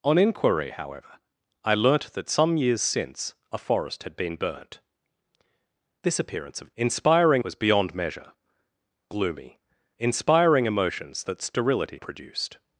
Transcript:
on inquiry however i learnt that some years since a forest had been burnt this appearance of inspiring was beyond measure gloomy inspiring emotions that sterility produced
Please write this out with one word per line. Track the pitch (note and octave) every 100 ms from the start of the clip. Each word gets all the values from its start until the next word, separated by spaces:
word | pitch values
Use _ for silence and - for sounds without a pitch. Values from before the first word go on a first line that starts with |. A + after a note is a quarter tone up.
on | C#3 D#3+
inquiry | G#3 - B2 E2 C#2
however | - C#2+ C#2 - - _ _ _ _
i | A2
learnt | G#2+ A#2+ D3 -
that | - -
some | - D#3+ D#3+
years | B2+ A#2
since | - A#2+ C2+ - - _ _
a | A#2+
forest | - A2 D2 -
had | -
been | D2+ F2
burnt | E2 F2+ C#2+ - - _ _ _ _ _ _ _ _ _ _ _ _
this | F3 -
appearance | - E2+ C#2+ -
of | - -
inspiring | A#2+ - D3+ E3 E3+ C3
was | A2+
beyond | - G#2+ G#2 F#2
measure | F#2 E2+ - - _ _ _ _ _ _ _ _
gloomy | G#2 F#2+ D2 C2 _ _ _ _ _
inspiring | A#2+ - - D#3+ E3+ C#3+
emotions | A#2 G#2 F2+ - D2+ -
that | - F#2
sterility | - B2 A#2+ A#2+ D#2 C#2
produced | - D2 B1 - - - _